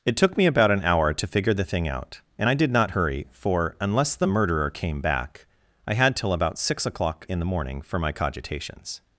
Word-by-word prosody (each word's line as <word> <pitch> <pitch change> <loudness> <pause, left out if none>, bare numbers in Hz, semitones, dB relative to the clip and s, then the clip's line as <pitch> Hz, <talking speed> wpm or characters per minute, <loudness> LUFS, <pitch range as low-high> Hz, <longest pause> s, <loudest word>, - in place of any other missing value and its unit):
It 125 -2 0
took 190 -1 +4
me 195 -3 +5
about 115 -10 +6
an 100 -1 +2
hour 80 -3 +3
to 75 - -3
figure 105 +2 +1
the 100 -1 -1
thing 90 -3 -3
out, 65 -4 -8 0.2
and 105 - +3
I 125 - +5
did 155 -2 +2
not 115 -3 +3
hurry, 75 -6 -2
for, 85 -4 -2
unless 135 +9 +1
the - - 0
murderer 85 -7 +1
came 75 -1 -6
back, - - -3 0.4
I 105 - 0
had 130 +3 +4
till 95 -5 -1
about 85 - -1
six - - 0
o'clock 80 -1 -4
in 90 -2 -3
the 85 - -3
morning 75 -7 -4
for 95 - -6
my 80 -4 -1
cogitations. 60 -4 -7
95 Hz, 220 wpm, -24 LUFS, 80-110 Hz, 0.4 s, about